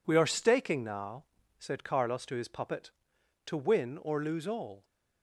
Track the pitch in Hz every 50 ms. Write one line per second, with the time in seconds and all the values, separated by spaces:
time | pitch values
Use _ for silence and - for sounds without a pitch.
0 | _ - 160 165 160 - - - - 226 240 269 - - 175 135 117 107 104 101
1 | 101 101 113 139 - _ _ _ _ _ _ _ - - 143 123 _ - 151 135
2 | 123 113 123 127 - - 135 120 117 - - - 123 - 160 - - - _ _
3 | _ _ _ _ _ _ _ _ _ - 175 156 127 175 220 190 131 120 139 170
4 | - 151 151 147 147 151 160 165 147 196 226 233 156 107 98 101 _ _ _ _
5 | _ _ _ _